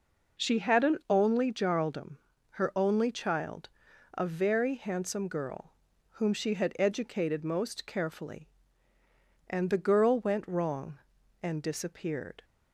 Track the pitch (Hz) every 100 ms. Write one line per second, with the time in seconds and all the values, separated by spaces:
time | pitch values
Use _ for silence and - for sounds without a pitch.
0 | _ _ _ _ - 226 185 233 277 311
1 | - 196 208 233 254 - 190 170 156 143
2 | - 143 _ _ _ - 185 190 196 214
3 | 240 - 214 160 160 - - _ _ -
4 | _ - 180 165 190 220 247 262 208 180
5 | 185 208 190 160 131 - - _ _ _
6 | _ - 214 208 220 175 185 - 202 208
7 | 220 214 165 156 156 170 233 - - 202
8 | 160 - 156 107 156 _ _ _ _ _
9 | _ _ _ _ - 180 180 196 202 208
10 | 220 247 208 208 202 175 170 139 139 143
11 | _ _ _ _ 175 156 156 151 170 -
12 | 175 143 - - _ _ _